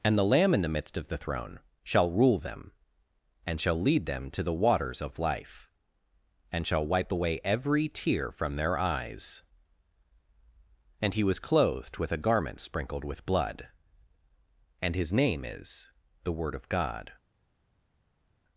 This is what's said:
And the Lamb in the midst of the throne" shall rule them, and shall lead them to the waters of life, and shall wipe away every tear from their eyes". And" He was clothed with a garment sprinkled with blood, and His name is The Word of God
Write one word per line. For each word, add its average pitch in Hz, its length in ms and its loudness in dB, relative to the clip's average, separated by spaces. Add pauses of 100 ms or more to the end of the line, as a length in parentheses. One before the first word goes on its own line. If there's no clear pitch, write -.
And 107 140 4
the 101 80 4
Lamb 165 300 6
in 98 80 2
the 80 60 0
midst 78 280 -2
of 80 120 -6
the 82 80 -2
throne" 60 420 -6 (240)
shall 87 260 4
rule 104 300 4
them, 101 320 -10 (760)
and 82 160 -2
shall 82 180 2
lead 110 280 2
them 67 240 -6
to - 100 -4
the 82 120 0
waters 82 460 2
of 71 200 -6
life, 76 500 -4 (800)
and 82 140 -2
shall 78 200 0
wipe 90 260 0
away 85 320 0
every 143 440 0
tear 87 440 -2
from 71 240 -4
their 78 240 0
eyes". 107 640 -4 (1600)
And" 101 140 0
He 110 60 4
was 95 140 4
clothed 87 640 0
with 82 120 0
a 78 120 -2
garment 104 360 2
sprinkled 71 440 -4
with 71 240 -8
blood, 82 400 0 (1120)
and 87 140 0
His 85 180 0
name 101 320 2
is - 460 -8 (320)
The 87 100 0
Word 78 220 -2
of 67 120 -12
God 65 440 -4 (1500)